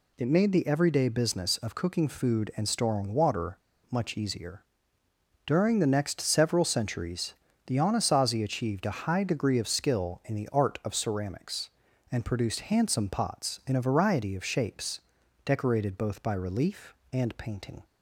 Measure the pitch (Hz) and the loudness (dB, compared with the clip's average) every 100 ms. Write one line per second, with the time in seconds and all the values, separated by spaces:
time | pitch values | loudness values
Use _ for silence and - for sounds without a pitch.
0 | _ - 131 165 202 180 - 147 175 143 | _ -6 2 4 4 2 2 2 4 4
1 | 127 113 117 95 87 - 117 - 180 180 | 2 2 0 0 -4 -4 -6 -4 -2 0
2 | 147 - 127 113 104 - 104 - 117 104 | -2 0 0 0 -2 -4 -4 0 0 0
3 | 98 117 160 104 85 - _ _ _ 123 | -2 2 2 2 -6 -8 _ _ _ -4
4 | 110 - 104 - 85 90 _ _ _ _ | -2 -4 -6 -6 -10 -14 _ _ _ _
5 | _ _ _ _ - 156 214 226 147 135 | _ _ _ _ 0 2 4 4 4 4
6 | 143 - - - 156 175 170 127 104 - | 0 -4 0 4 4 4 2 0 -2 -4
7 | 87 87 - - _ _ - 131 175 226 | -6 -6 -10 -12 _ _ -4 0 2 2
8 | - 143 127 113 107 - 113 98 107 - | 4 4 4 2 -2 -2 -4 -2 -4 -4
9 | - 175 190 151 139 123 104 - 147 113 | -2 0 0 2 2 2 2 -2 0 0
10 | 87 90 - 107 107 135 131 - 107 - | -2 -8 -6 -6 0 2 2 0 -6 -4
11 | - 104 104 85 - - - _ _ _ | -2 -2 -4 -10 -10 -10 -10 _ _ _
12 | _ 123 - 120 117 - - 220 226 - | _ -4 -2 0 0 -2 0 2 2 0
13 | 98 - 101 - - - - 131 123 139 | -2 -2 -4 -4 -10 -8 -2 0 4 4
14 | 208 160 101 95 - - 120 - - - | 4 2 -2 -6 -4 -2 -2 -6 -10 -10
15 | _ _ _ _ - - 127 113 101 92 | _ _ _ _ -2 0 2 2 0 -2
16 | 107 - 113 101 92 98 170 - - _ | -4 -2 -4 -2 -2 0 -2 -4 -20 _
17 | _ 127 120 - - 101 - 107 - _ | _ -2 -2 -4 -10 -10 -12 -16 -18 _